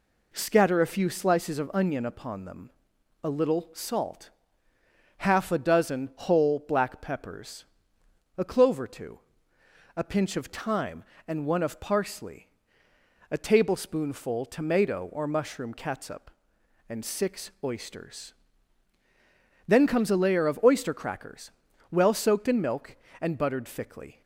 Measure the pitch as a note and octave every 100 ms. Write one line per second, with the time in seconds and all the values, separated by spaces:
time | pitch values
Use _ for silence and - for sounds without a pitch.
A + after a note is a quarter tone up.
0 | _ _ _ - - G#3+ F#3 F3 E3 G3
1 | F3+ - F#3+ E3+ E3+ D3 C#3+ G3 F#3 C#3
2 | A#2+ - B2+ G2+ F#2 F2+ A#2 _ _ _
3 | _ _ D#3+ C#3+ D#3 D#3 - - - A3+
4 | G2+ - - _ _ _ _ _ _ _
5 | _ _ G3 F#3+ F#3 E3 C3+ E3+ E3 C3
6 | C3+ - - E3+ D3 D3 D3 C#3+ B2+ -
7 | - C3+ - G2+ G#2+ - _ _ _ _
8 | _ _ _ - F3+ B3 B3+ C#3+ A#2 -
9 | C#2 A1+ _ _ _ _ _ _ _ -
10 | - G3+ F#3+ E3 C#3 - A3 G#3+ A#2 E2
11 | - - - D#3 C#3+ F3 D#3 - - G3+
12 | G3 - G2 D2+ _ _ _ _ _ _
13 | _ _ _ D3+ - A3 G#3+ F3+ - D#3+
14 | D3 C3+ C3 A#2 C3 - D#3 F3 C3 F#2+
15 | F2+ - D3+ D3+ - - A#2 - D#3 C3+
16 | - - - _ _ _ _ _ _ A2+
17 | - - F#3+ - - _ C3+ A#2 - -
18 | - - - _ _ _ _ _ _ _
19 | _ _ _ _ _ _ - A3+ C#4+ B3
20 | G#3+ F#3+ F#3+ F3+ D#3 C#3+ A#3 C4+ G#3+ C#3+
21 | A#2+ F#2 - - - _ _ _ _ E3+
22 | F#3+ A3+ A3 G#3 B3+ B3 C#3+ A#2 - -
23 | _ - E3 C#3+ C#3+ C3 A#2 - A2+ -
24 | C#2+ -